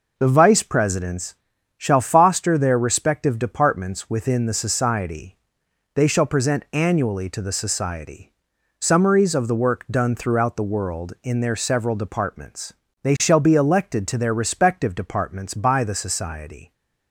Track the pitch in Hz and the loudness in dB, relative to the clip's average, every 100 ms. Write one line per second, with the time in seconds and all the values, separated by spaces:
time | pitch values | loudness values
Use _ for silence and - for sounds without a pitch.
0 | _ _ 131 135 180 220 - 131 104 92 | _ _ 2 6 6 4 2 0 0 -2
1 | 90 90 - _ _ _ _ _ - 139 | -6 -8 -10 _ _ _ _ _ 2 2
2 | - 160 180 175 180 160 135 123 120 - | 4 6 6 4 0 2 2 2 0 0
3 | 156 147 147 113 117 - 147 90 92 95 | -2 -2 -2 -2 -6 2 2 2 -6 -8
4 | - 113 131 123 117 107 107 - 123 110 | -6 -4 -2 -2 -2 -4 -4 -2 0 -2
5 | 90 78 92 _ _ _ _ _ _ - | -4 -8 -14 _ _ _ _ _ _ 0
6 | 147 - 147 143 127 143 - 147 170 175 | 2 2 0 0 0 -2 -4 -2 0 2
7 | 120 98 92 - 95 - 107 - 92 85 | 0 -2 -6 -6 -6 -6 -6 -4 -6 -6
8 | 73 69 - _ _ _ _ _ - 165 | -12 -18 -20 _ _ _ _ _ 2 4
9 | 196 196 196 156 117 113 123 117 - 123 | 6 4 4 0 -2 0 0 -2 -2 -2
10 | 120 117 123 117 117 - 104 104 95 82 | 0 -2 0 0 0 -2 -4 -4 -4 -6
11 | 90 - 127 120 120 110 - 123 117 107 | -10 -12 -6 -2 -2 -2 -2 -2 -2 -4
12 | 104 - 95 - 64 - - _ _ _ | -6 -4 -6 -8 -18 -14 -16 _ _ _
13 | 135 143 - 160 151 156 143 185 - 113 | -2 0 2 4 4 4 4 0 0 -6
14 | 98 123 117 113 113 - 185 180 117 90 | -4 -2 -2 -2 -4 2 2 2 -4 -4
15 | 90 107 92 95 95 107 127 135 110 98 | -6 -4 -4 -8 -10 -2 0 0 -2 -4
16 | 95 - 85 78 76 71 - _ _ _ | -6 -6 -6 -10 -14 -16 -20 _ _ _
17 | _ | _